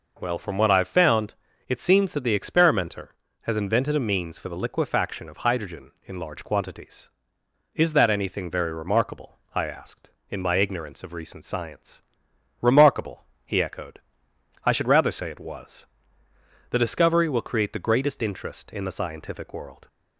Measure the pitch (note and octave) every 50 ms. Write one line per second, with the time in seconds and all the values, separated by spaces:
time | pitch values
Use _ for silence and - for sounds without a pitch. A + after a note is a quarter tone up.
0 | _ _ _ - - F2 F2 E2+ - - F#2+ G2 G#2+ G#2 G2 F#2 F#2 - - F3+
1 | F3+ D3+ A#2 A2 G#2+ G#2 _ _ _ _ _ _ _ _ B2+ - - - F#3+ G3+
2 | G3+ F#3 - D3 B2 A#2+ G#2+ G2+ - - - F3+ F3+ E3 B2 G2+ F2 E2+ - -
3 | D2+ - _ _ _ _ _ _ _ - A2 G#2+ G#2 G2 A2 B2 C3+ D3 D3+ D3
4 | B2 G#2 G2+ F#2+ F2 E2 D#2+ - - F#2 F2 F2+ G#2+ B2 - - D3+ - - A2+
5 | F#2 - - - - D#2 D2+ - - A#2+ B2 A#2+ G#2+ F2 E2+ D2 C2+ - _ _
6 | _ - F#2+ F#2 E2+ D#2 D2+ - - - G#2 G2+ F#2+ - F2 - D2 _ - -
7 | - _ _ _ _ _ _ _ _ _ _ _ _ _ _ - D#3+ D#3+ D3+ D3
8 | B2 G#2+ G#2 G2+ G2 F#2 - G#2 F#2 E2+ F2 F2+ F2 E2 D#2+ D#2+ D#2+ F2+ G2+ A2+
9 | A#2 - - - - - _ _ _ _ _ - E2 D2+ C#2+ C2+ - - - _
10 | - _ _ _ _ _ G#2 G2 F2+ F2+ F2 F#2 G#2 F#2 G2 E2+ D#2+ D2 D2 -
11 | - F2 F2 E2+ D#2+ - - E2 - - - F#2 E2+ D#2 D2 - _ - - -
12 | _ _ _ _ _ _ _ _ _ _ _ _ - A#2+ C3 D3 D3+ C#3 - -
13 | F2 D2+ B1 - _ _ _ _ _ _ A2+ F#2 E2+ D2+ - - D2 C#2 _ -
14 | _ _ _ _ _ _ _ _ _ _ _ _ _ B2+ A#2+ - C#3+ A#2+ C3+ D#3
15 | D3+ A#2 - - F#2 E2 D2+ - E2 D#2 D2+ C2+ A#1+ - - - - _ _ _
16 | _ _ _ _ _ _ _ _ _ _ _ _ _ _ - A#2+ A#2+ A2+ - -
17 | E3+ E3+ E3 E3+ E3 D#3+ C#3 A#2+ - - - A2 G#2+ G2+ - G2 - - A2 C3
18 | C#3 D3 - - A#2 G#2 F#2+ - - F2 C#2+ - - - - G#2 G2 F#2+ - -
19 | F#2+ E2+ D#2 D#2+ - - F2 - E2 - - E2+ D2 C#2 C#2 _ - _ _ _
20 | _ _ _